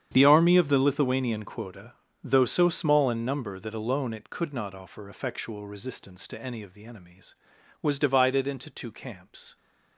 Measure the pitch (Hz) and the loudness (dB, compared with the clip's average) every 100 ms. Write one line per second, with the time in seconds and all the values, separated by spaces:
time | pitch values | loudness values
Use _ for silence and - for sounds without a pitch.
0 | _ 131 139 156 170 180 147 139 139 135 | _ 6 8 8 6 4 4 2 2 2
1 | 127 131 127 107 104 - 98 92 113 _ | 0 0 -2 -4 -6 -8 -10 -12 -18 _
2 | _ _ 127 131 123 - 175 - 151 147 | _ _ 2 4 4 4 2 2 2 4
3 | 135 117 117 143 104 95 104 110 110 139 | 2 0 -2 -4 -6 -8 -8 -4 -2 -2
4 | 127 113 - - 160 139 101 95 92 - | -2 -6 -12 -8 -6 -4 -8 -10 -14 -14
5 | 101 - 131 - - 104 104 101 123 - | -14 -6 -6 -6 -8 -8 -10 -8 -8 -8
6 | - 90 - 113 127 117 101 95 110 113 | -10 -12 -12 -8 -8 -8 -12 -16 -16 -16
7 | 87 90 - _ _ _ _ _ 156 143 | -18 -20 -20 _ _ _ _ _ -2 0
8 | 143 135 127 135 131 135 - - 120 - | 2 4 4 2 -2 -8 -10 -10 -10 -10
9 | 135 95 90 - - - _ _ _ | -14 -14 -16 -16 -16 -20 _ _ _